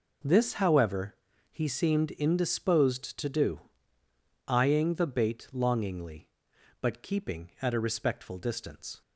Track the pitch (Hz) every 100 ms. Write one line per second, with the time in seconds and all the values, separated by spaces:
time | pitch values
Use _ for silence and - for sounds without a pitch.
0 | _ _ 135 185 233 - 190 151 110 95
1 | 101 _ _ _ _ - 156 - 160 151
2 | 156 - 151 175 170 - - 165 135 127
3 | - - 147 151 120 76 - _ _ _
4 | _ _ _ _ - 123 135 151 160 165
5 | 165 127 110 117 - 127 123 120 101 90
6 | 85 80 - _ _ _ - _ - -
7 | - 202 196 82 85 _ 131 117 110 -
8 | 120 113 - 92 120 - - 76 - -
9 | _